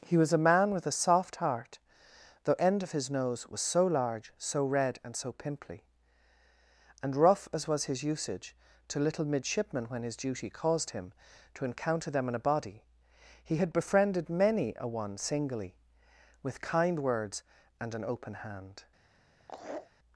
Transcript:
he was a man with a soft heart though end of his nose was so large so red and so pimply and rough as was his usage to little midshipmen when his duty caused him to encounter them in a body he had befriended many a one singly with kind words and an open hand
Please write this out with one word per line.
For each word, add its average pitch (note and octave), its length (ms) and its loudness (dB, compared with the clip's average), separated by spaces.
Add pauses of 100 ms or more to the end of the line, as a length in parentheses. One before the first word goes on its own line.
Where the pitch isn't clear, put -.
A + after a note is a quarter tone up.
he E3+ 140 2
was D#3+ 160 6
a D#3+ 140 6
man F#3+ 240 6
with F3+ 160 -4
a C#3+ 100 -2
soft F3+ 400 4
heart B2+ 420 -4 (680)
though C#3+ 100 4
end F#3+ 280 4
of E3+ 80 -8
his C3+ 180 -2
nose C3 380 -2
was - 140 -8
so F3+ 240 4
large B2 520 0
so - 280 -2
red C3+ 380 2
and A#2+ 120 -12
so - 160 -6
pimply - 540 -10 (1200)
and C3+ 120 -2
rough E3+ 380 6
as D#3 140 -4
was D3+ 180 0
his C3+ 180 -4
usage D3 520 -4 (320)
to - 120 -4
little D#3 260 0
midshipmen D3 600 -2
when A#2 180 -6
his A#2 140 -6
duty B2+ 320 -4
caused D#3+ 400 0
him F#2 240 -10 (400)
to - 120 -6
encounter D#3+ 460 -4
them C3 160 0
in A#2+ 80 -2
a A2+ 100 -6
body C#3+ 380 -2 (600)
he D#3+ 140 -2
had D#3+ 160 0
befriended F3+ 580 2
many F#3 480 2
a B2+ 100 -6
one G#2+ 300 -6
singly C3 580 -4 (680)
with - 200 -8
kind E3+ 380 0
words A2+ 440 -2 (360)
and A2+ 140 -6
an A2+ 100 -4
open A2+ 300 -6
hand G2 520 -14 (1300)